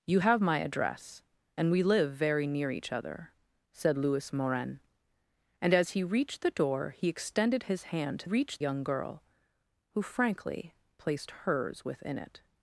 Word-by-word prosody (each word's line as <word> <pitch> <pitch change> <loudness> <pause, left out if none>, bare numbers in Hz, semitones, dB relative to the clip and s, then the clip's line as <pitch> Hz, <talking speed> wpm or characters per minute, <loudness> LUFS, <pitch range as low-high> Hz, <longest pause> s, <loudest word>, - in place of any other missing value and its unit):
You 185 +3 +5
have 225 +4 +6
my 165 -6 +4
address, 65 - -3 0.3
and 165 0 +3
we 180 +1 +5
live 185 -8 +4
very 150 0 +2
near 145 -1 -1
each - - -6
other," - - -7 0.4
said 155 -4 +2
Louis 140 0 0
Morin, 130 - -2 0.8
and 180 0 +4
as 180 -2 +6
he 195 - 0
reached 235 - 0
the 355 -1 +2
door 140 - 0
he 180 - -1
extended 230 +8 +1
his 190 -3 -3
hand 155 -5 -3
to - - -13
reached 215 - -1
young 140 -2 -2
girl, 135 -1 -4 0.7
who 210 - 0
frankly 205 -6 -2 0.2
placed 150 -3 -4
hers - - -2
within - - -6
it. - - -12
165 Hz, 160 wpm, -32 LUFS, 140-195 Hz, 0.8 s, have